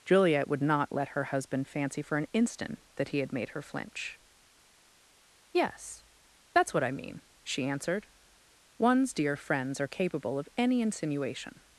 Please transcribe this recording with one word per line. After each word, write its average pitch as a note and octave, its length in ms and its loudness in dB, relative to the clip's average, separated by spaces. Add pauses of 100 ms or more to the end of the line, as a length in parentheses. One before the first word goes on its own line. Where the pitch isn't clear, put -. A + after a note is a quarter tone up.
Juliet F3 420 6
would C#3 140 -2
not C#3+ 300 2
let C#3 180 -2
her C#3 160 -4
husband C3+ 420 -2
fancy C#3+ 340 -4
for D3+ 160 -2
an D3+ 160 -2
instant - 460 0 (160)
that - 140 -2
he D3 100 -2
had C3+ 120 -2
made A#2+ 180 -4
her - 120 -10
flinch. - 580 -10 (1300)
"Yes, - 540 -2 (480)
that's F4 200 4
what D3 100 2
I B2 80 0
mean," - 300 -10 (220)
she - 220 -4
answered. D3+ 420 -2 (720)
"One's B3+ 340 4
dear D3 240 0
friends C3+ 440 -2
are C#3 80 0
capable C#3+ 520 -2
of - 160 -8
any B3 240 2
insinuation." D3 800 -4 (180)